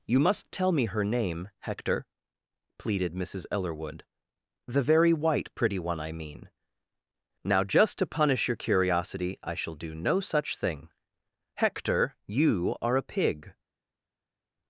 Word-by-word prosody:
"You 130 +3 +3
must 195 +8 +2
tell 185 0 +1
me 145 -8 +2
her 105 0 -1
name, 100 -5 -2
Hector," - - -3 0.7
pleaded 90 -5 -2
Missus 90 0 -4
Ellerwood; 80 -5 -4 0.6
"the 140 +3 +1
very 160 +4 +6
white, 160 -1 0
pretty 110 -6 0
one 85 -2 -3
I 80 +1 -5
mean." 80 -2 -11 0.9
"Now 95 0 +3
just 180 - +4
to 190 - +2
punish 150 -6 +2
your 120 - 0
curiosity 90 -1 0
I - - -4
shall 80 - -4
do 80 +1 -9
no 90 - +1
such 150 -6 -1
thing." 80 -1 -4 0.7
"Hector, - - +1
you 105 - +2
are 120 +2 +1
a 135 - +2
pig." 85 - -2
100 Hz, 140 wpm, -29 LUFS, 85-140 Hz, 0.9 s, very